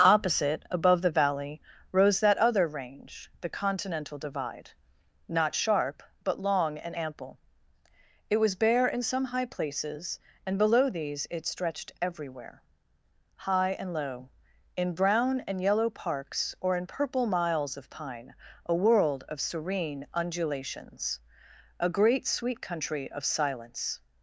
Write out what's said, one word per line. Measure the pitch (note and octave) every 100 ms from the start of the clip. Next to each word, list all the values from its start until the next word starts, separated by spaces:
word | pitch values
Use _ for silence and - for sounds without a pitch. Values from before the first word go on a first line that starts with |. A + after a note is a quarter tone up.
Opposite, | F#3 G#3 G3+ - C#3+ D3+ -
above | E3 F3+ F3+
the | F3
valley, | D#3 C#3+ C#3+ C#3+ D3+ - - -
rose | F#3 G3+ G3
that | G#3 G3+
other | A#3 G#3+ E3
range, | D3 B2+ C#3 - - - -
the | E3+
Continental | - G3+ F#3+ - D#3+ D3+ C#3+
Divide, | C#3+ C#3 B2 - - _ _ _ _ _ -
not | E3 D#3
sharp, | - - G3 C3 - - _
but | - -
long | G3 G3 D#3+ D3+
and | E3+
ample. | E3+ D#3+ D#3 C3 D3 _ _ _ _ _ _ _ _ _
It | G#3+
was | G#3+
bare | F#3 A3+ A#3+ B3+
in | A#3+
some | A#3+ B3+
high | B3+ B3+ B3+
places, | - D3+ - D3+ D3 F3 - _ _ -
and | F#3+
below | G#3+ A#3 C#4
these | F3+ D3 C#3+ -
it | E3 -
stretched | - F3 - - _
everywhere, | F3+ E3 C#3 B2+ A#2 - _ _ _ _ _ _ _
high | _ - F#3+ F#3
and | F#3+ F#3+
low, | D#3+ C#3 B2 C3 _ _ _ _ -
in | F3+
brown | E3 F#3+ A3 B3+ C4 -
and | F#3+
yellow | F#3 G#3 A3+
parks, | - F#3 C#3 - - - -
or | F#3 F3+
in | F3+
purple | - C#4 C4 A#3
miles | F3+ E3+ E3 C#3+ -
of | -
pine | - D3 A#2 B2+ - - - -
a |
world | E3+ G3+ A3+ D#3 C3+ -
of | D3+
serene | - E3 D#3+ G3 D#3+ C#3+ C#3
undulations, | F3 E3+ E3 D#3+ C#3 C3 - - - - - _ - - - - _
a | F3+
great | E3+ G#3+ C4
sweet | - - A#3+ A#3+
country | - E3+ - D3+ C3
of | D#3
silence. | - - D3 B2+ A#2 - - - _ _